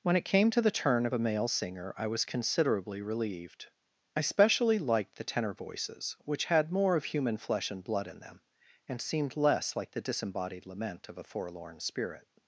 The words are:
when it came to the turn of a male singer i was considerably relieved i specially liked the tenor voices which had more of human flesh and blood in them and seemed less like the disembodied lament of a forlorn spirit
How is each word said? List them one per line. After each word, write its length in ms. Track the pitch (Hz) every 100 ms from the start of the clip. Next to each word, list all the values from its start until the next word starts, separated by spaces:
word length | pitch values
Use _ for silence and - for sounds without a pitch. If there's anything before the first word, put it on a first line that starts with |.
when 120 | 185
it 100 | 175
came 240 | - 196 220
to 140 | 240
the 80 | 220
turn 340 | - 143 120
of 80 | 120
a 80 | 117
male 300 | 113 107 117
singer 440 | - 92 92 92 -
i 100 | 107
was 160 | 113
considerably 760 | - 127 117 - 143 104 95 98
relieved 680 | 101 113 110 90 87 - - _ _ _ _
i 60 | -
specially 580 | 151 - 214 - 233 220
liked 380 | 135 113 - -
the 80 |
tenor 280 | - - 107
voices 640 | 95 87 85 - - - -
which 220 | - 147
had 260 | - 165 156
more 240 | 185 196
of 80 | 170
human 320 | - 151 127
flesh 340 | 107 - 107 -
and 140 | 95
blood 240 | 95 104 95
in 140 | 85
them 180 | - 90 _ _ _ _ -
and 140 | 123
seemed 340 | - 156 143
less 400 | 151 147 107 -
like 160 | 110 98
the 80 | 120
disembodied 680 | 107 113 101 95 92 92
lament 440 | 95 92 110 87 -
of 80 | 87
a 60 |
forlorn 560 | - 107 90 87 85 78
spirit 480 | - - 101 78 _ _